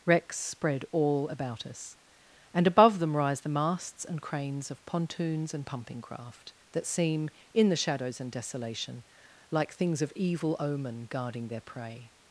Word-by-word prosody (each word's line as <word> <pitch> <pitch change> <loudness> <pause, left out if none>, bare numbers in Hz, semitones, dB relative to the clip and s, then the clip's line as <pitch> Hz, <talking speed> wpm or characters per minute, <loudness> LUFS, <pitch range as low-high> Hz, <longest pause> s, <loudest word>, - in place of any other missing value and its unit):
Wrecks 170 -2 +4
spread 145 -5 -1
all 145 -2 +2
about 130 -8 -6
us, - - -12 0.6
and 175 +1 +5
above 210 +1 +10
them 155 -3 +1
rise 140 -2 +1
the 150 - -4
masts 155 +4 -1
and 165 -4 -6
cranes 140 -2 -5
of 140 - -11
pontoons 160 -2 -2
and 145 -3 -6
pumping 120 -3 -9
craft, 120 0 -14 0.2
that 165 - -3
seem, 155 -3 +1 0.2
in 220 -3 +7
the 175 - +3
shadows 135 -5 -1
and 125 -1 -7
desolation, 115 - -6 0.5
like 155 -2 0
things 170 -5 0
of 155 -1 -1
evil 170 -4 0
omen 135 -5 -4
guarding 120 -3 -5
their 115 -1 -8
prey. 115 -1 -12
145 Hz, 160 wpm, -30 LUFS, 125-165 Hz, 0.6 s, above